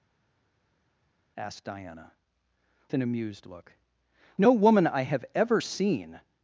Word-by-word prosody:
asked - - -13
Diana, 90 -6 -15 0.8
an 140 - -1
amused 115 -4 -7
look.. 90 -1 -21 0.7
"No 240 +6 +6
woman 215 -6 +5
I 135 -3 -2
have 135 -2 -5
ever 215 +2 +1
seen! 90 - -5
130 Hz, 105 wpm, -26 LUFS, -, 0.8 s, No